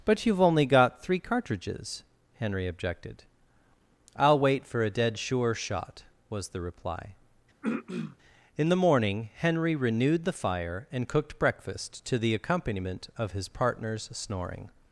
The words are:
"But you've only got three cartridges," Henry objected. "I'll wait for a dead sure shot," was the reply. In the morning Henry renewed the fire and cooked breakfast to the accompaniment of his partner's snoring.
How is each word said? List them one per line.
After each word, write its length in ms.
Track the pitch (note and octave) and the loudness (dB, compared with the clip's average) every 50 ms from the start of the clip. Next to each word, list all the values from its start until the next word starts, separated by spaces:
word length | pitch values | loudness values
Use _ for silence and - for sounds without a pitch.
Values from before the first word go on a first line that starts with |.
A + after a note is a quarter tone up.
| _ | _
"But 220 | - G#3+ G#3+ - | 2 2 4 4
you've 160 | A#3+ G3+ F3+ | 0 4 6
only 240 | F#3 E3+ E3 D#3 D3 | 6 6 8 6 6
got 380 | B2+ C#3 C3 B2 A#2 - - - | 8 8 8 8 6 2 -6 -4
three 160 | - F#3 F3+ | -2 -2 -2
cartridges," 800 | - - A#3 B3 - - A2 F#2 - G2 F#2 - - - - - - _ _ _ _ _ _ | 0 -2 -2 -2 0 -2 -6 -4 -4 -8 -8 -8 -10 -12 -12 -14 -14 _ _ _ _ _ _
Henry 280 | _ A2+ G#2+ G2 F#2+ F#2 | _ -4 -4 -2 -2 -2
objected. 600 | F2+ E2+ - - F2+ E2 - - F2+ - - _ _ _ _ _ _ _ _ _ _ _ _ _ _ _ _ _ - _ | -4 -4 -4 -6 -6 -6 -6 -10 -16 -16 -16 _ _ _ _ _ _ _ _ _ _ _ _ _ _ _ _ _ -20 _
"I'll 240 | - C3+ D3 D3+ C#3 | 2 4 4 6 6
wait 260 | C#3 C3+ C3+ C3 - | 4 2 2 2 -4
for 180 | - - A#2+ A2 | -4 -2 0 0
a 60 | G#2+ | 0
dead 300 | G2+ A#2+ A#2 A#2 A2 G#2 | 2 2 2 2 0 -2
sure 340 | - - C3 B2+ A#2+ A#2 A2+ | -4 -2 0 0 0 0 0
shot," 520 | - - - G#2+ E2+ - - - - - - _ _ _ | -2 -4 -4 -4 -4 -6 -8 -14 -20 -20 -20 _ _ _
was 220 | _ A2 G2+ F#2 - | _ -8 -8 -8 -6
the 120 | - F#2 | -8 -8
reply. 520 | F2 F2 - - - F2+ E2 - - G2+ F#2+ _ _ _ _ _ _ _ _ _ - A3 A#3+ - - - F#3 - G#2+ - - _ _ - - _ _ _ _ - | -8 -8 -10 -8 -8 -8 -8 -8 -10 -14 -18 _ _ _ _ _ _ _ _ _ -4 -4 -4 -4 -8 -8 -8 -8 -8 -8 -12 _ _ -20 -20 _ _ _ _ -2
In 100 | D3+ E3 | 2 2
the 80 | F3+ | 2
morning 540 | F#3 F#3 F3 D3+ B2+ A2 G2+ G2 G#2+ A2+ G#2+ - | 4 4 4 4 4 4 2 0 -2 -6 -10 -8
Henry 380 | - - E3+ E3 E3 D#3+ E3 D#3+ | -2 0 0 0 2 0 0 0
renewed 520 | C#3+ B2+ A#2 A2 A2+ B2+ C#3+ D#3+ E3+ E3 | 0 0 0 2 2 2 2 2 2 0
the 120 | F#3 - - | -4 -4 -2
fire 480 | - G2+ F2+ F2+ E2+ E2+ F2 F#2 - _ | -2 -2 -2 -2 -4 -4 -6 -8 -10 _
and 160 | - B2+ B2 - | -6 -6 -4 0
cooked 300 | - D3+ D3+ - - - | 0 -2 -2 -2 -6 0
breakfast 680 | D#3+ C3+ - - - G2 G2+ - - - - - _ | 0 0 0 -2 -10 -10 -10 -10 -12 -12 -14 -16 _
to 140 | - C3+ A#2+ | -4 -2 0
the 160 | A2 A#2 A2 | 2 2 2
accompaniment 760 | G#2 - - F3 F3 - - G#2+ F#2+ F#2 F#2 F#2 - - - _ | 0 0 -2 -2 0 0 -4 -4 -4 -4 -6 -8 -8 -12 -14 _
of 160 | - A2+ F#2 | -6 -6 -6
his 160 | F2 G2+ F#2 - | -4 -8 -8 -8
partner's 640 | - - B2+ A#2+ - - A#2 A2 A2 G#2+ - - | -4 -2 0 0 0 -2 -6 -6 -6 -6 -8 -12
snoring. 560 | - - - - G#2 F#2 F2 F2+ F2+ F#2 F2+ E2 _ _ _ _ | -12 -12 -10 -8 -6 -6 -6 -8 -8 -12 -14 -16 _ _ _ _